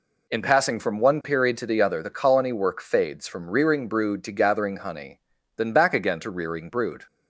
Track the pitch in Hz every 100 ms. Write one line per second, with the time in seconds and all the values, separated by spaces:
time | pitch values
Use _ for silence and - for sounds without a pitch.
0 | _ _ _ 117 101 139 135 113 120 107
1 | 127 151 - 139 127 120 113 110 101 85
2 | 92 - 139 131 127 113 95 85 - 110
3 | 82 73 - 98 85 113 156 147 113 110
4 | 107 101 101 101 101 104 101 98 98 78
5 | 67 - _ _ _ - 113 113 175 139
6 | 95 85 110 90 82 82 82 120 104 71
7 | - _